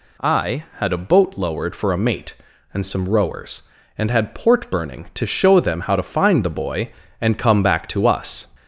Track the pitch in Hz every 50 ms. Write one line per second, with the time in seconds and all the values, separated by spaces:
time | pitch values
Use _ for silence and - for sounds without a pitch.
0 | _ _ _ _ 123 147 156 110 82 87 113 151 - _ - - 107 92 90 87
1 | 90 - 170 196 190 - - 98 92 85 80 76 80 87 - - - 101 90 87
2 | 107 123 107 - - - - _ - _ _ _ _ _ - 98 95 - - 95
3 | 92 90 107 107 95 80 - - - - - - - _ _ _ _ _ _ -
4 | 107 107 120 117 110 110 - - - 226 240 233 - - - 87 82 71 65 64
5 | 80 - _ - 117 - - - - 190 196 185 101 92 82 85 85 - 101 95
6 | - - - 151 175 208 190 131 90 87 78 73 71 69 71 87 113 110 - -
7 | - _ _ _ 117 113 110 - - 120 107 104 98 98 82 82 - - - 101
8 | 101 120 101 - - - - - - _ - _ _